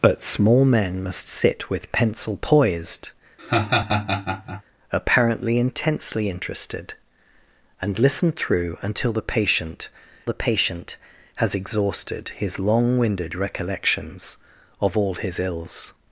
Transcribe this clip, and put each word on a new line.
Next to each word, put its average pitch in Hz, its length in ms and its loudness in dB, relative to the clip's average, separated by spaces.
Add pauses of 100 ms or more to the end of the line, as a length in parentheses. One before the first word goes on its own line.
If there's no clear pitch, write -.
But 95 220 4
small 120 420 6
men 95 400 2
must - 260 -2
sit - 400 0
with - 220 -4
pencil 107 500 0
poised, 92 680 2 (1800)
apparently 117 680 2
intensely 120 720 -2
interested, - 680 -6 (880)
and 98 160 -2
listen 139 340 4
through 87 480 -2
until 104 320 -2
the 107 100 -2
patient - 680 -2 (360)
the 117 100 -2
patient - 640 -2 (380)
has 107 200 0
exhausted 98 800 -2
his - 240 -4
long 120 380 4
winded 92 380 0
recollections 92 1040 -4 (420)
of 101 160 2
all 98 180 0
his 92 240 -4
ills. 85 540 -6 (180)